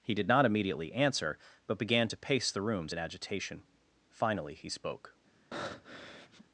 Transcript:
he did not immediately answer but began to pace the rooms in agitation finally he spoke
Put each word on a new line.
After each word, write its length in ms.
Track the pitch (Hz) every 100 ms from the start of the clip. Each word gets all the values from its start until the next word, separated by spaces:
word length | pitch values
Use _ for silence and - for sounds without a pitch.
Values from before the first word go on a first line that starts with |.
he 120 | -
did 140 | 101 95
not 180 | 127
immediately 460 | 127 107 95 65 80
answer 440 | 107 143 - 80 - - - -
but 100 | 107
began 320 | 110 117 113
to 100 | -
pace 340 | - 135 -
the 100 | 101
rooms 320 | 104 101 78
in 80 | 85
agitation 640 | 82 90 - 98 - 82 - _ _ _ _
finally 460 | - 113 101 76
he 140 | 78 85
spoke 480 | - 82 - - _ _ _ _ - - - - - - - - - -